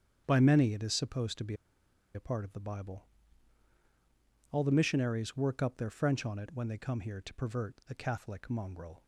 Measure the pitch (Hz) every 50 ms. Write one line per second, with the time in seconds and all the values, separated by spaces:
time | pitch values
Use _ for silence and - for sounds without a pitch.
0 | _ _ _ _ _ - 139 131 131 139 147 151 135 110 107 104 110 107 - -
1 | 143 - - 131 117 107 - - - 104 107 - _ _ _ _ _ _ _ _
2 | _ _ - 101 _ - 127 110 101 98 - 101 98 104 104 101 98 98 95 95
3 | - _ _ _ _ _ _ _ _ _ _ _ _ _ _ _ _ _ _ _
4 | _ _ _ _ _ _ _ _ _ _ - 147 143 139 139 151 160 - - 139
5 | 127 120 113 113 110 - - 131 135 135 127 - 139 123 - - 123 107 - -
6 | 156 143 139 127 - 117 104 101 104 - - 127 120 113 110 104 - - 127 113
7 | 90 110 101 98 - - - - 131 113 110 123 113 98 - - _ - 123 -
8 | - 135 120 - - - 101 92 - - 120 113 101 92 92 85 85 82 80 -
9 | _